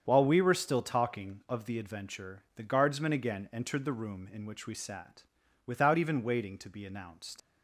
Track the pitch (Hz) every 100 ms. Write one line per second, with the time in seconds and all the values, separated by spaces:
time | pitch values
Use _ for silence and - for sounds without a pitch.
0 | - 135 139 170 185 180 - 127 - 123
1 | 120 - 98 98 - 123 110 113 101 104
2 | 98 - 95 95 _ - 107 131 147 139
3 | 156 147 120 101 98 113 120 143 139 117
4 | 110 98 95 107 107 104 - 104 - 95
5 | - - _ _ _ _ - 120 143 165
6 | 160 147 113 120 101 98 104 101 98 98
7 | 90 82 - - _ _